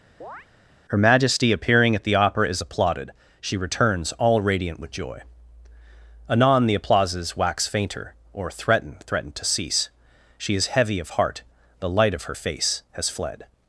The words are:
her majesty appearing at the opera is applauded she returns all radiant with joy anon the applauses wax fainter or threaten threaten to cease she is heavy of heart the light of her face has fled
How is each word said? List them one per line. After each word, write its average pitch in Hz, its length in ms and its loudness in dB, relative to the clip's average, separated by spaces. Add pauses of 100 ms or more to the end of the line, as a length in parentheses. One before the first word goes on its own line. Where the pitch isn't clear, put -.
(880)
her 107 100 0
majesty 120 540 4
appearing 117 440 4
at - 80 -4
the 101 120 2
opera 98 320 2
is 87 140 -4
applauded 85 500 -2 (300)
she - 160 -4
returns 92 560 -2
all 117 260 2
radiant 92 400 0
with 80 100 -12
joy 65 300 -10 (1080)
anon 127 360 4
the 107 80 4
applauses 92 640 0
wax 90 320 -2
fainter 101 460 -6 (180)
or 92 180 -8
threaten - 540 0
threaten 78 300 -6
to - 100 -12
cease - 460 -4 (480)
she - 160 -4
is 95 140 -2
heavy 110 300 0
of 82 120 -8
heart - 320 -2 (380)
the 92 100 -4
light 101 240 2
of 80 100 -8
her 71 120 -8
face - 580 -6
has - 180 -8
fled - 380 -8 (220)